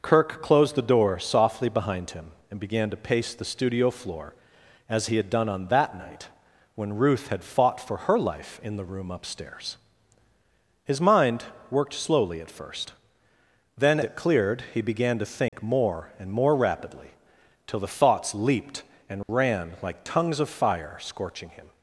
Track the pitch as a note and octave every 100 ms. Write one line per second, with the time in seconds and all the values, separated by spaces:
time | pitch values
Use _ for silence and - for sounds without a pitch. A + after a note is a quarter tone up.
0 | - D#3+ D#3 - - D3 D3 - A#2 B2
1 | G2+ F2+ - A#2 A2 - A#2+ A2 G2 F#2
2 | F2 E2 D#2+ - _ G#2 G2 A2 G#2+ G2
3 | - A#2+ A#2 - - - B2+ A#2+ B2 -
4 | F#2+ D#2+ D2+ - _ _ _ _ - A2+
5 | - A2 G2 A#2 A2 F#2+ F#2 B2+ D3+ -
6 | - D2+ - _ _ _ _ - G#2 G#2
7 | C#3 C3 - F#2+ - - B2 - - G#2+
8 | - A3+ A2 D2+ - - A2 G#2 F2+ F#2+
9 | F#2 F2+ - - D2+ - - - _ _
10 | _ _ _ _ _ _ _ _ - C3+
11 | F3+ G#3 C3 A#2 - - - C3+ C#3 -
12 | - D#3 F#2+ E2 D#2+ - D2 - - -
13 | _ _ _ _ _ _ _ - C#3 D#3
14 | A#2+ - E3+ D3 G2 B2 - A#2 A2 A2+
15 | B2 A#2 G#2 - A#2+ - A2 B2+ A2+ E2
16 | - - F#2+ G#2+ C#3 D3 G#2+ E2 - C2+
17 | C#2 _ _ _ _ _ - A2 G2 -
18 | C#3 G2+ - G#2 A#2 B2 - - - _
19 | _ G2 G2+ A#2+ C3 G2+ E2+ F2+ F#2 -
20 | - E3 E3+ D3 D3 - A2+ F2 D2+ F2+
21 | - - F#2 - E2+ - F2 _